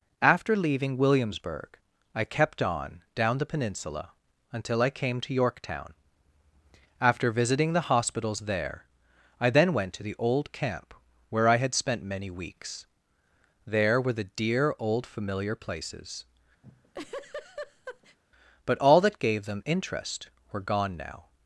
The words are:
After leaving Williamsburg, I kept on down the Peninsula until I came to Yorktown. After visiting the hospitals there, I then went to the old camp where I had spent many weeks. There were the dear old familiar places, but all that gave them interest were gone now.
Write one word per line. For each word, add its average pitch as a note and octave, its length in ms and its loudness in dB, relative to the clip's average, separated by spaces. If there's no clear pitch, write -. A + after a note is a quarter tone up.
After F3 320 4
leaving C#3 420 0
Williamsburg, B2 800 0
I A2 100 0
kept - 380 0
on E2+ 400 -4
down A2+ 240 0
the C#3+ 80 -2
Peninsula F#2+ 680 -6
until A#2 300 -2
I C3 80 4
came B2 320 -4
to - 120 -8
Yorktown. E2 600 -2
After B2 320 4
visiting C3 420 2
the E3+ 140 0
hospitals A2 540 0
there, F#2 460 -4
I B2 120 4
then D#3+ 240 6
went G2 220 -2
to - 80 -12
the G#2 120 -6
old B2 380 0
camp G#2 400 -6
where A2 220 4
I A#2+ 80 6
had B2+ 160 0
spent A#2 280 -2
many G2 280 -6
weeks. - 560 -12
There G#2+ 340 2
were B2+ 140 0
the G#2+ 100 -4
dear A#2+ 560 0
old A2+ 260 -2
familiar G2+ 500 -4
places, - 680 -10
but B2 140 -2
all C#3+ 220 8
that G#3 180 0
gave G#2+ 260 -2
them G#2 220 -6
interest - 640 -6
were G2+ 100 -6
gone G2 360 -2
now. - 320 -14